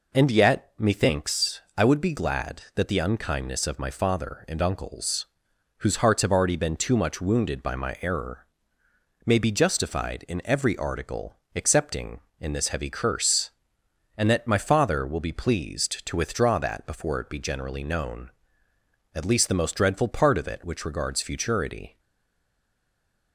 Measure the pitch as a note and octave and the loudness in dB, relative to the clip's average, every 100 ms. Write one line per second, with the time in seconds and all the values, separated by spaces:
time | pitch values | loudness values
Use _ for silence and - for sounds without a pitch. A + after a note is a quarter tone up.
0 | _ C3+ C#3 G#2+ G#2 C3+ _ - G#2+ G2 | _ 4 6 8 6 4 _ 0 2 4
1 | - D2 - - - - _ - A2+ D3 | 2 2 -4 -2 -4 -6 _ 2 4 4
2 | F3 D3+ - C2 - - - - F#2 F#2 | 0 -2 -2 -2 -4 -12 -6 -2 0 2
3 | E2 A2+ - D2 C2 B1+ - C#2 C2+ - | 2 0 -2 -4 -2 -4 -4 -4 -8 -2
4 | F#2+ F#2 - - - D#2+ F2 F#2+ - - | 0 0 -4 -12 -8 -2 0 -2 -8 -8
5 | - - - _ _ _ _ _ G#2+ - | -6 -6 -8 _ _ _ _ _ 0 2
6 | A#2 G#2 G2 F#2+ F#2 F2 E2 D#2+ - A#2+ | 2 2 2 2 2 0 -2 -2 0 2
7 | E2 - F2+ A#2+ G#2 C2+ C2 B1+ C2 A1 | 2 -2 0 0 0 -4 -4 -4 -6 -4
8 | F2 E2+ B1 B1 _ _ _ _ _ _ | -4 -4 -6 -12 _ _ _ _ _ _
9 | _ _ - A2+ A2+ G2+ E3+ - F2 C#2 | _ _ 2 2 2 2 2 2 -2 -2
10 | A#1+ B1 - F2 - C#3+ C3+ - C#2+ C2 | -4 -8 -8 -8 -2 0 0 0 -4 -6
11 | - A#1+ G#1 _ _ F2 - D3 - C2+ | -6 -8 -10 _ _ -4 4 4 2 -8
12 | A1+ A#1 _ _ D#2 C#2+ - D2 C#2+ - | -8 -12 _ _ -4 -2 -2 -4 -6 -2
13 | A#2 C2 - - - _ _ _ _ _ | -2 0 0 0 -2 _ _ _ _ _
14 | _ - G#2+ A#2 - G2+ - D3+ B2+ D2 | _ 0 2 2 2 -2 4 2 4 0
15 | C2+ D#2+ E2 - - G#2+ A#1 - - - | -2 -4 -4 -2 0 0 -2 -6 -6 -6
16 | - E2+ D#2+ - A#2+ G2 B1+ G#1+ - - | -4 -2 -2 2 2 2 -2 -6 -10 -8
17 | D#2+ C2+ - D2 D2 C2+ C2+ C#2 C#2+ E2+ | -4 -4 -6 -8 -6 -6 -6 -6 -4 -4
18 | C2 A#1 C2 _ _ _ _ _ _ _ | -4 -8 -14 _ _ _ _ _ _ _
19 | _ E2 E2 A#2+ - F#2+ D#2+ - G2 F#2+ | _ -6 0 2 2 2 0 2 2 4
20 | A#2+ - D3+ G2 C#2 - F2 D#2 E2 D2+ | -2 4 4 4 -2 -8 -8 -8 -6 -4
21 | C2+ C2 - - - A2 C2+ A#1+ - _ | -2 -4 -6 -6 -2 -2 -2 -8 -14 _
22 | _ _ _ _ _ _ _ _ _ _ | _ _ _ _ _ _ _ _ _ _
23 | _ _ _ | _ _ _